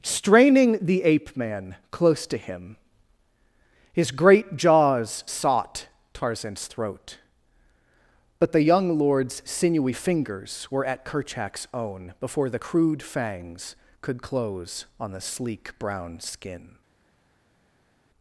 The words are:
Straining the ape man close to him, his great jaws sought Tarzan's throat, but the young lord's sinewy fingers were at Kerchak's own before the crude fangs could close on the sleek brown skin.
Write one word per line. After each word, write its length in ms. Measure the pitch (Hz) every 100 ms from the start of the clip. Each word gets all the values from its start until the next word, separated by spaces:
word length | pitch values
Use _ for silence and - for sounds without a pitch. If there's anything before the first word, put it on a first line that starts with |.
Straining 760 | - - 208 220 285 269 254 214
the 220 | 175 185
ape 340 | 175 151 - 131
man 380 | 113 101 95 92 _
close 340 | - 170 151 -
to 100 | 120
him, 400 | - 90 90 110 _ _ _ _ _ _ _ _ _ _ _
his 160 | - 170
great 460 | 135 180 202 -
jaws 680 | 143 170 160 147 127 113 -
sought 640 | - - 147 120 - - - _ _
Tarzan's 540 | - 123 110 110 98
throat, 520 | - - 107 - - - _ _ _ _ _ _ _ _ _ _ _ _
but 140 | 165
the 100 | 165
young 360 | 151 180 185 160
lord's 420 | 143 135 127 - -
sinewy 480 | - 175 165 131
fingers 720 | 123 - 170 120 95 104 - -
were 140 | 135
at 220 | 131 127 -
Kerchak's 600 | 147 135 - 101 - -
own 400 | 127 110 95 90 -
before 300 | 127 - 131
the 80 | 113
crude 480 | - 170 160 151
fangs 720 | - 143 113 92 87 85 - - _ _
could 180 | - 123
close 680 | - 135 113 95 85 - - _
on 140 | 110
the 80 | 95
sleek 580 | - - 120 107 - -
brown 400 | 107 98 87 85
skin. 580 | - - 98 87 90 98 _ _ _ _ _ _ _ _ _ _ _ _ _ _